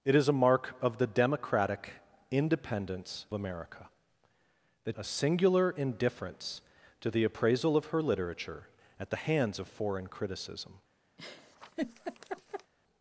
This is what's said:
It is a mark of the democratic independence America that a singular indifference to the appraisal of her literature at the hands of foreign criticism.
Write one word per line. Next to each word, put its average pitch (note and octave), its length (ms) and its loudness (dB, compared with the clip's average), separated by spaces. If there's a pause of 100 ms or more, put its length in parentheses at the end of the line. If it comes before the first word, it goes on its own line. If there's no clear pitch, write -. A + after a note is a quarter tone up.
It C3+ 120 4
is D3 120 6
a D3 60 4
mark B2+ 480 4
of A#2+ 160 0
the B2 80 4
democratic A2+ 880 0 (380)
independence G#2+ 1040 -2
America F#2 540 -8 (920)
that - 140 -6
a G#2+ 60 -10
singular F3+ 720 2
indifference A#2+ 880 -4 (380)
to A#2 100 -2
the A2 140 2
appraisal B2 520 2
of D3 100 2
her D#3+ 180 -2
literature F2+ 640 -4 (320)
at G2+ 100 -10
the - 60 -2
hands C#3 420 0
of F#2+ 80 -8
foreign G2 400 -6
criticism. F#2+ 720 -10 (2250)